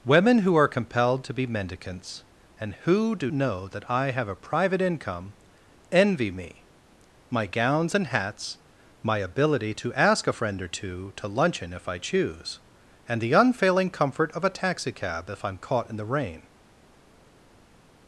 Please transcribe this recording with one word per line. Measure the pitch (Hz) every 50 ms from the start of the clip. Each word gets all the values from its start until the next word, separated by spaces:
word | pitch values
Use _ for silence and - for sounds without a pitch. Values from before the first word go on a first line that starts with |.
| -
"Women | 120 139 165 190 240 247 233
who | 180 190 175
are | 156 147
compelled | 131 - 131 113 - - 120 120 123 127 131 131
to | - 123
be | 135 131
mendicants | 120 113 104 98 87 85 - - 95 90 90 - - - - - _ - - - - - -
and | 110 107 95
who | - - 170 180 208 220 226 220
do | 185 143 120
know | - 139 139 127 98 90 95
that | 95 - 104 - -
I | 123 127 135 139
have | 123 131 120 101
a | 95
private | - - - - 156 185 190 185 180
income, | 190 185 170 139 - - 90 87 92 101 - - - - - _ _ _ - - - _
envy | - 175 196 208 190 135 117 101
me | 90 92 87 80 - - - _ _ _ _ _ - _ - _ _ _ _ _
my | 123 117 107 92
gowns | - 113 113 127 143 156 165 165
and | - 202 190
hats, | 131 - 110 95 101 - - - - - - _ _ _ _ - - - _
my | - 110 110 107
ability | 95 90 - 131 143 156 147 127 110 107 104
to | - - 120 -
ask | 131 156 196 220 - - -
a |
friend | 123 - 120 107 101 92
or | 92
two | 87 - - - 95 90 90 95 101 -
to | - - 101
luncheon | 101 110 156 175 - - 95 87
if | 90 87 -
I | - 90
choose, | 90 - - - 190 170 101 78 80 80 - - - _ - _ _ _ - - _ _
and | - 120 113
the | 113 117
unfailing | 143 190 240 254 240 - 196 190 180 190 185 180
comfort | - - 151 139 - - 160 160 -
of | 170 180
a | 190
taxicab | 185 - - 185 170 - - 135 107 - - 92 82 82 85 -
if | 101 - -
I'm | 101 95
caught | 92 - - 135 117 107 -
in | 113
the | 107 107
rain. | 107 131 151 135 92 80 65 - - _ _ _ _ _ _ _ _ _ _ _ _ _ - - - _ _ _ _ - - - _ - - _ _ _ _ -